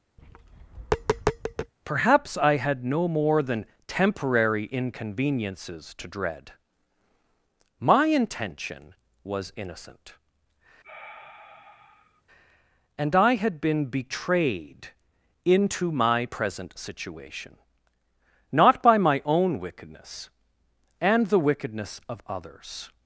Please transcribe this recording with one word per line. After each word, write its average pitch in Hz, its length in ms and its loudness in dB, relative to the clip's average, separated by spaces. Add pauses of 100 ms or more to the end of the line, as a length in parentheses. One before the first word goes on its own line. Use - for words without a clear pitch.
(1800)
Perhaps 220 540 2
I 147 180 4
had 127 280 -2
no 156 240 0
more 151 340 2
than 120 240 -2 (200)
temporary 117 800 2
inconveniences 113 1300 -6
to - 120 -14
dread. 85 460 -8 (1300)
My 220 280 4
intention 95 880 -4 (300)
was 98 320 -6
innocent, - 580 -14 (2750)
and 147 180 -2
I 220 200 6
had 185 260 -2
been 156 260 2
betrayed 127 1000 -2 (560)
into 180 460 2
my 120 340 2
present 98 540 -6
situation, - 760 -12 (960)
not 185 300 6
by 226 160 8
my 151 260 4
own 160 340 2
wickedness, - 720 -12 (680)
and 220 260 4
the 185 140 4
wickedness 113 680 -2
of 117 200 -10
others. - 600 -10 (160)